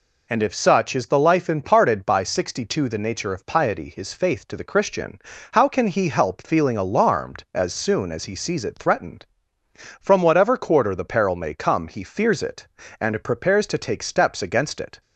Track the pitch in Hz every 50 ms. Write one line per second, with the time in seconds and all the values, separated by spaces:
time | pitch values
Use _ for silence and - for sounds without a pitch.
0 | _ _ _ _ _ _ 117 113 107 104 - - - 185 156 117 110 - - 131
1 | 117 _ - 139 147 165 180 185 175 - 160 151 - - 214 226 202 135 110 98
2 | - - 101 98 95 - - - 175 - - - 120 - - 160 143 120 110 101
3 | 104 113 117 - - 101 95 90 _ - - 165 151 117 98 80 73 73 - -
4 | 95 - - - 180 185 139 104 - - - 82 85 - - 196 208 - - 87
5 | 65 50 - - _ - - - - - - 214 254 285 - 262 240 202 160 196
6 | 190 160 110 165 127 95 - - - - 165 160 151 131 117 104 95 92 107 151
7 | 220 202 107 73 64 64 67 - - _ - - 92 90 - - - - 202 151
8 | 101 87 80 80 - - 95 - - - 180 143 104 85 - - - 165 208 -
9 | - 82 - - - _ _ _ _ _ _ _ _ _ _ - - - - _
10 | _ - 196 190 175 165 156 175 202 214 254 - - - 170 143 117 101 95 90
11 | 87 - - 117 104 95 90 87 85 76 76 - - 175 139 92 82 82 - 107
12 | 90 - - - 208 233 185 - - - - - - _ _ - - - - _
13 | - 110 107 107 _ - 123 - - 175 196 208 202 - - 147 - - 107 -
14 | - - - 180 175 - - - 104 90 110 117 147 - - - - - - -
15 | _ _ _